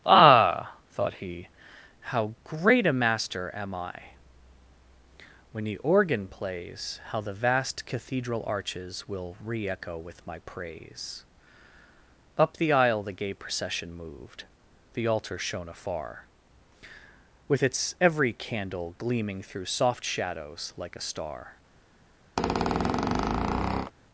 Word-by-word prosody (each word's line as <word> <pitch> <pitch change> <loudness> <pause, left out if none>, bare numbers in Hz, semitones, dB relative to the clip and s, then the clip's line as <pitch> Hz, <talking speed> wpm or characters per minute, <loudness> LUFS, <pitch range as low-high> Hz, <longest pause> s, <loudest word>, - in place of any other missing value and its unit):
Ah!" - - +10 0.2
thought - - -1
he,'' 90 -1 -10 0.5
how 110 -1 -2
great 220 +8 +5
a 160 - +5
master 110 -7 0
am 100 -2 -7
I! 90 0 -10 1.4
When 110 - -7
the 105 -2 -4
organ 160 - +3
plays, 90 -2 -7
How 110 - -3
the 100 -1 -8
vast 125 +5 +1
cathedral 120 -2 -4
arches 90 -2 -5
will 90 -3 -8
re 110 -2 -5
echo 90 -3 -7
with 85 +1 -15
my - - -10
praise!" - - -11 1.1
Up 155 +1 +4
the 165 -2 +2
aisle 120 -6 +5
the 100 0 -8
gay 100 +1 -5
procession 85 0 -4
moved. 80 -4 -14 0.5
The 115 - -3
altar 110 -2 -1
shone 85 -1 -5
afar. 85 - -8 1.2
With 140 -3 +2
its 130 -2 +2
every 155 -9 +5
candle 95 -8 -6
gleaming 110 -5 -3
through 100 -2 -10
soft 125 +3 +1
shadows - - -4
like - - -11
a - - -13
star. - - -7
105 Hz, 115 wpm, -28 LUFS, 95-125 Hz, 1.4 s, Ah